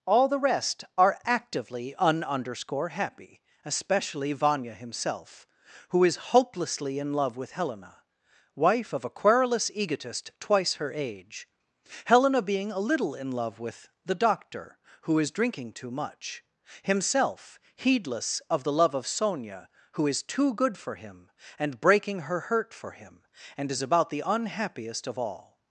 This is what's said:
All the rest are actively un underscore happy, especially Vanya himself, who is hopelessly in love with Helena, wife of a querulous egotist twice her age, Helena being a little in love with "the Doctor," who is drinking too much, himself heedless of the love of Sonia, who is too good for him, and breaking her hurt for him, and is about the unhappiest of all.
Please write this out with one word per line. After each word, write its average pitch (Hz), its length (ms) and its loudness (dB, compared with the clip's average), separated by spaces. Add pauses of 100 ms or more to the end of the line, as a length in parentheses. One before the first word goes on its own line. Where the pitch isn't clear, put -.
All 240 200 6
the 269 120 0
rest 247 440 0 (140)
are 185 280 6
actively 127 680 -4
un 160 280 2
underscore 139 680 -4
happy, 151 500 -8 (240)
especially 147 720 -2
Vanya 139 400 0
himself, 117 720 -8 (440)
who 180 140 6
is - 280 2
hopelessly 165 680 2
in 143 160 -2
love 139 240 0
with 127 140 -8
Helena, 120 500 -8 (540)
wife 202 380 2
of 131 120 -6
a 120 60 -6
querulous 240 640 4
egotist 147 640 -4
twice 196 360 2
her 147 160 -6
age, 110 560 -8 (580)
Helena 262 360 6
being 196 300 -2
a 190 80 -4
little 220 340 0
in 135 180 -8
love 117 280 -4
with 113 300 -10 (140)
"the 190 120 -2
Doctor," - 640 -2 (220)
who 156 180 2
is 151 100 2
drinking 151 440 -4
too 123 180 -10
much, - 520 -10 (380)
himself 196 800 0 (160)
heedless 175 640 0 (100)
of 156 140 0
the 143 100 0
love 156 220 4
of 131 100 -4
Sonia, 117 640 -6 (240)
who 151 140 0
is 139 160 -2
too 269 320 0
good 233 240 -2
for 117 160 -8
him, 95 340 -18 (300)
and 147 220 -4
breaking 202 400 4
her 160 180 -4
hurt 226 340 -4
for - 200 -12
him, 92 280 -20 (340)
and 143 140 -6
is 131 140 -4
about 156 260 2
the 147 160 -6
unhappiest 185 800 -4
of 123 140 -6
all. 104 400 -8 (100)